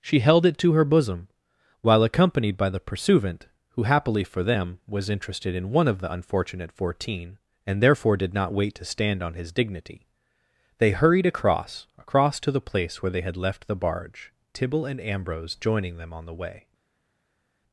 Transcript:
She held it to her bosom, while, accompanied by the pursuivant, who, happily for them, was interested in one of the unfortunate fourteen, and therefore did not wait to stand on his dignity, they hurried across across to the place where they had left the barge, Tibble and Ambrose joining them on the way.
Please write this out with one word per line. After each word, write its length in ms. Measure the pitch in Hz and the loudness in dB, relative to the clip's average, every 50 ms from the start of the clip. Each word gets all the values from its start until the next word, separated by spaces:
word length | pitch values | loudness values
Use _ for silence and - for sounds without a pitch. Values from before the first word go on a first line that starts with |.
She 180 | _ - - 143 | _ 2 0 4
held 260 | 107 147 160 170 165 | 6 6 6 6 6
it 100 | 180 156 | 4 2
to 160 | - - 170 156 | 4 2 4 4
her 100 | 160 156 | 4 4
bosom, 440 | 143 151 160 135 107 92 85 92 _ _ _ _ _ _ _ _ _ _ _ | 4 4 4 4 2 -4 -8 -10 _ _ _ _ _ _ _ _ _ _ _
while, 220 | - 113 110 110 113 | 4 4 6 6 4
accompanied 540 | 113 - - 185 180 - 139 110 104 98 | 4 4 4 4 4 4 0 -2 -2 0
by 140 | - 98 98 | 0 -2 -2
the 80 | 92 95 | -2 -6
pursuivant, 680 | _ - 101 - - - 202 151 101 92 85 - - _ _ _ _ _ | _ -8 -10 -4 2 4 4 4 4 0 -6 -8 -14 _ _ _ _ _
who, 120 | _ - 110 | _ -4 0
happily 400 | 107 143 147 - 127 110 104 92 | 2 2 2 2 0 -2 -2 -2
for 200 | - - 92 90 | -2 -4 -2 0
them, 360 | 107 120 101 90 87 90 - _ | 0 0 0 -2 -4 -8 -14 _
was 240 | - 104 101 95 101 | -6 -6 -4 -2 -2
interested 420 | 104 95 - - 92 - - 95 87 | -4 -4 -4 -8 -10 -6 -6 -4 -4
in 180 | 90 90 98 | -4 -4 0
one 160 | 120 160 170 | 0 2 2
of 120 | 135 104 92 | 2 0 -2
the 120 | 92 85 | -4 -6
unfortunate 600 | 87 92 - _ - 95 87 - - 90 85 80 | -6 -8 -6 _ -2 -2 -2 -2 -6 -12 -12 -12
fourteen, 680 | _ - 98 85 85 _ - - 107 90 85 87 98 _ _ _ _ _ _ | _ -6 -6 -6 -4 _ -8 -8 -8 -8 -10 -12 -16 _ _ _ _ _ _
and 160 | 101 98 101 117 | -4 0 4 6
therefore 340 | 135 147 - - 117 104 | 4 4 6 4 2 2
did 160 | 92 98 87 95 | 2 0 -2 0
not 200 | 101 95 87 | -2 -2 0
wait 220 | 101 98 101 104 - | 0 -2 -2 -2 -4
to 100 | - - | -10 -14
stand 360 | - - - 107 104 101 92 | -12 -4 -2 -2 -2 0 -2
on 120 | 90 85 87 | -4 -8 -8
his 180 | 90 85 82 | -8 -10 -4
dignity, 560 | 85 - 123 107 95 82 _ - - - _ _ _ _ _ _ _ _ _ _ _ _ _ _ _ _ | -2 -2 -2 -2 -4 -12 _ -16 -20 -20 _ _ _ _ _ _ _ _ _ _ _ _ _ _ _ _
they 140 | 117 107 | 2 2
hurried 340 | 95 - 147 165 175 185 180 | 4 4 4 4 4 4 2
across 600 | 180 - - - 101 82 82 82 - - - - _ _ _ | 0 -2 0 2 2 2 2 -2 -10 -16 -18 -20 _ _ _
across 420 | - - - 139 139 147 143 - | -10 0 2 2 2 2 0 -2
to 120 | - 147 | -4 -2
the 100 | 135 135 | -2 -2
place 400 | - - - 98 87 80 - - | -6 -2 -2 -2 -2 -2 -6 -6
where 100 | - 92 | -6 -4
they 100 | 90 90 | -4 -2
had 140 | 87 92 85 | -4 -4 -6
left 320 | 92 92 95 98 - - - | -4 -4 -4 -4 -6 -8 -8
the 80 | 104 | -6
barge, 560 | 90 95 85 80 87 87 87 - - - - _ _ _ _ _ | -2 -2 -4 -4 -4 -8 -12 -18 -20 -20 -20 _ _ _ _ _
Tibble 320 | - 131 127 143 160 151 | -4 -4 -2 -2 -4 -4
and 160 | 139 139 123 | -4 -8 -6
Ambrose 520 | - 110 101 98 90 87 80 80 82 85 - | -4 -4 -4 -4 -4 -4 -6 -6 -8 -10 -12
joining 440 | - - 110 110 107 95 90 85 82 | -4 -2 0 0 0 -2 -4 -8 -10
them 160 | 82 85 80 | -12 -12 -12
on 100 | 82 82 | -14 -12
the 100 | 82 82 | -14 -10
way. 340 | 85 90 82 - - _ _ _ _ _ _ _ _ _ _ _ _ _ _ _ _ _ _ _ _ _ _ | -8 -10 -10 -10 -14 _ _ _ _ _ _ _ _ _ _ _ _ _ _ _ _ _ _ _ _ _ _